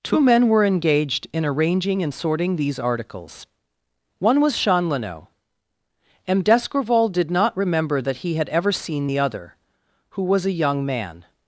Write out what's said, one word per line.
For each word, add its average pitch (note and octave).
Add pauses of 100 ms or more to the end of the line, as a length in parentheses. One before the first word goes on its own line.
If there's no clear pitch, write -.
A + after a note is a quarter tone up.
Two D#4
men B3
were A3
engaged D#3
in D#3+
arranging E3+
and D3
sorting E3+
these C#3+
articles. A#2 (760)
One B3+
was D4
Chanlouineau. C#3 (1000)
M. F#3+
d'Escorval A3+
did E3+
not F3+
remember D#3+
that C3+
he E3+
had D#3
ever F3
seen D3
the C#3
other, G#2+ (560)
who G3
was F#3
a G3
young C#3+
man. G2 (220)